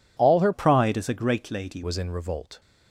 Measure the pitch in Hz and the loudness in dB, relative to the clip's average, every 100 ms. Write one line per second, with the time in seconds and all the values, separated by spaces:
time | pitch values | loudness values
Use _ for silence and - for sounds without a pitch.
0 | _ - 123 170 202 190 156 135 113 107 | _ 2 4 6 2 2 4 4 4 0
1 | 104 110 117 120 - 107 95 92 87 90 | -4 -4 -2 -2 -4 -10 -10 -10 -8 -6
2 | 90 87 87 80 - - _ _ _ | -6 -6 -6 -8 -10 -20 _ _ _